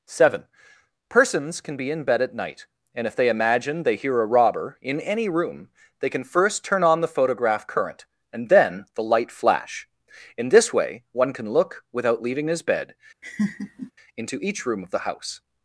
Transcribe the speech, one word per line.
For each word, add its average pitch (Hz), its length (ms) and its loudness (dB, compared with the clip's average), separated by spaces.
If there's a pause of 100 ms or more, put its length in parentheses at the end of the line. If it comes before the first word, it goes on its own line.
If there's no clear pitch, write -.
Seven, 131 420 2 (640)
Persons 175 520 0
can 147 160 -10
be 127 140 -6
in 156 120 -6
bed 123 180 2
at 127 120 -2
night, 90 320 -10 (300)
and 117 100 -6
if 110 100 -6
they 123 140 2
imagine 117 540 0
they 120 120 2
hear 123 260 -2
a 110 40 2
robber 107 560 2
in 139 180 -6
any 214 300 -4
room 156 400 -4 (300)
they 139 100 -2
can 135 140 -4
first 190 420 0
turn 190 180 2
on 165 180 4
the 165 60 0
photograph 120 600 0
current - 400 -6 (260)
and 113 160 -8
then 101 360 4 (100)
the 113 80 -4
light 113 260 2
flash. - 580 0 (500)
In 120 120 -4
this 220 240 6
way 87 380 -2
one 127 220 0
can 110 180 -8
look, 170 400 0
without 117 320 0
leaving 131 240 -4
his 165 160 -4
bed, 80 320 -2 (1200)
into - 280 -10
each 202 200 -6
room 104 200 -4
of - 80 -12
the - 160 -4
house. - 340 -10 (220)